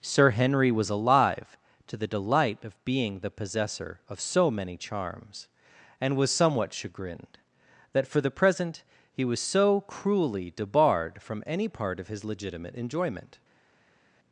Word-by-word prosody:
Sir 140 +1 +6
Henry 130 +2 +3
was 110 -3 0
alive 105 +4 +3 0.3
to - - -9
the 110 - -4
delight 110 +4 +1
of 110 -5 -15
being 125 -7 -1
the 100 - -6
possessor 105 +1 -5
of - - -11
so 180 -2 +3
many 95 -7 -6
charms, 100 +2 -9 0.5
and 135 +1 0
was 135 -1 +3
somewhat 165 -4 +3
chagrined 90 -4 -10 0.6
that 135 0 +2
for 150 +2 +1
the 135 -1 -1
present 180 -1 +2 0.3
he 130 - -2
was 120 -1 -1
so 200 +1 +4
cruelly 155 - -2
debarred 100 - +2
from 110 -1 -9
any 180 +9 -2
part 95 - -5
of 95 - -10
his 105 -1 -9
legitimate 95 -5 -8
enjoyment. 150 +9 -5
115 Hz, 145 wpm, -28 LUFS, 100-145 Hz, 0.6 s, Sir